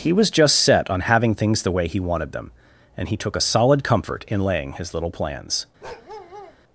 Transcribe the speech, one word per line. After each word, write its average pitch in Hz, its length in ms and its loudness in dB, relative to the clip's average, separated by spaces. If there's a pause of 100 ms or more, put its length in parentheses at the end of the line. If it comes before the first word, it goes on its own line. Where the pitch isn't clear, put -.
He 165 120 0
was 202 180 2
just 151 280 6
set 110 300 4
on 92 120 -2
having 113 340 4
things 107 260 0
the - 80 0
way 87 180 0
he 95 120 -4
wanted 85 320 -4
them, - 220 -10 (440)
and 85 120 -6
he 107 80 -2
took - 180 -6
a 87 60 -2
solid 135 420 4
comfort - 440 -2
in 101 140 -2
laying 80 320 -2
his 85 220 -12
little 82 160 -4
plans. 73 560 -6 (1080)